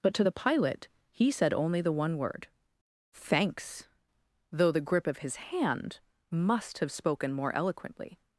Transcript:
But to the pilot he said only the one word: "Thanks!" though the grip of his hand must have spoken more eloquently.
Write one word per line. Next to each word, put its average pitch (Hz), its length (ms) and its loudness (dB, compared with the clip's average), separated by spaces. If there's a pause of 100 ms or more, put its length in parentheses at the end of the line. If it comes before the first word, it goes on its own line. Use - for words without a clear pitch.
But 196 140 4
to 214 80 2
the 190 100 4
pilot 262 560 0 (240)
he 262 200 2
said 160 220 2
only 170 280 0
the 170 100 2
one 156 260 0
word: - 300 -6 (640)
"Thanks!" - 760 -2 (600)
though 165 220 4
the 151 160 0
grip 180 200 2
of 143 100 -2
his 139 180 -6 (160)
hand 262 480 -2 (320)
must 190 460 0
have 151 140 -2
spoken 139 420 -2
more 135 200 -2
eloquently. - 640 -6 (200)